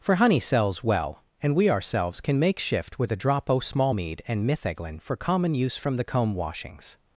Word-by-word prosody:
For 195 - +3
honey 215 - +6
sells 105 -9 +1
well, - - -1 0.2
and 145 0 +2
we 200 +4 +5
ourselves 90 - 0
can 140 -2 +1
make 185 +5 +3
shift - - -2
with 120 -3 -2
a - - +1
drop 140 +7 0
o' 130 - +4
small 135 +1 +1
mead 85 -9 -4
and 110 -2 -1
metheglin 85 - -4
for - - -5
common 175 -3 0
use 130 -1 0
from 140 -3 -2
the 125 - -1
comb 115 -6 0
washings. 85 -3 -7
130 Hz, 210 wpm, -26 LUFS, 100-145 Hz, 0.2 s, honey